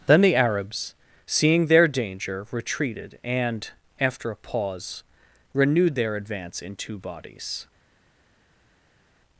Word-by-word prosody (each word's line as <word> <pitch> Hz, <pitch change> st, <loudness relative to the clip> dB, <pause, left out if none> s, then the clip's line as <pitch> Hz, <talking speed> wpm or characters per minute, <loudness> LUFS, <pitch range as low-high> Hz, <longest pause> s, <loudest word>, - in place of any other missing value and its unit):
Then 155 Hz, +6 st, +9 dB
the 195 Hz, -4 st, +7 dB
Arabs, 105 Hz, -4 st, 0 dB, 0.3 s
seeing 160 Hz, +2 st, +4 dB
their 165 Hz, +2 st, +9 dB
danger, 100 Hz, -7 st, -5 dB
retreated 120 Hz, +1 st, -4 dB
and, 120 Hz, -3 st, -2 dB, 0.3 s
after 130 Hz, -3 st, -1 dB
a 105 Hz, -, -10 dB
pause, 100 Hz, -6 st, -6 dB, 0.5 s
renewed 145 Hz, +3 st, +4 dB
their 110 Hz, -4 st, -1 dB
advance 100 Hz, -4 st, -7 dB
in 100 Hz, +3 st, -11 dB
two 105 Hz, +2 st, -8 dB
bodies. 95 Hz, -, -9 dB
120 Hz, 110 wpm, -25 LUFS, 100-145 Hz, 0.5 s, Then